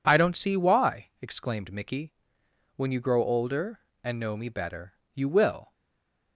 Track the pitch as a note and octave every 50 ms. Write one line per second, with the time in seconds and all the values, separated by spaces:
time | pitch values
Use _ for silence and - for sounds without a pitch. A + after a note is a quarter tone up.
0 | _ - D3 D#3 E3+ F3+ F3 - - G3 G3 F#3+ F3 F3+ G3+ B3+ B3+ C3+ - G#2+
1 | - _ _ _ - - - - - B2+ A2+ G#2+ G2+ F#2+ G2 G2+ G2+ - C3 C#3
2 | D#3 D#3 _ _ _ _ _ _ _ _ _ _ _ _ _ - C3+ C3 C3 B2
3 | A#2+ C3+ B2 A#2+ A2+ G#2 A#2+ A#2 A#2+ B2 C3+ C#3+ F3+ A3 A3 _ _ _ _ _
4 | - B2 A#2+ A#2 A2+ A2 G#2+ G#2+ A#2 A#2+ A2 G2+ F2 E2+ E2+ E2 F2 F#2+ _ _
5 | _ _ _ C3+ C3+ C#3 D#3+ G3+ G#3+ C#3 - - - _ _ _ _ _ _ _
6 | _ _ _ _ _ _ _